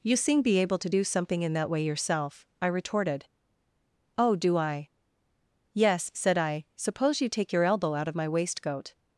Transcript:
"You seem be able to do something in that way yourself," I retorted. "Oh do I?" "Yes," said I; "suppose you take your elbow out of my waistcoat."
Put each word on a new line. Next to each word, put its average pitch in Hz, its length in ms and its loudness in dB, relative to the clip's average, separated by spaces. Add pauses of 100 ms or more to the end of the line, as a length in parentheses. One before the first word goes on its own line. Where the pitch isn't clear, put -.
"You 226 120 2
seem 294 260 2
be 233 160 4
able 185 220 2
to 180 100 -6
do 190 160 2
something 180 400 -2
in 160 120 -2
that 156 140 0
way 156 140 -2
yourself," 151 640 -4 (140)
I 185 60 0
retorted. 180 600 -2 (920)
"Oh 233 180 4
do 175 220 2
I?" 151 320 -4 (840)
"Yes," 202 400 2
said 180 240 2
I; 156 280 -2 (100)
"suppose 277 460 -2
you 247 80 0
take - 240 -2
your 175 120 4
elbow 180 300 0
out 151 140 -2
of 160 60 -8
my 160 140 -2
waistcoat." 156 680 -4 (220)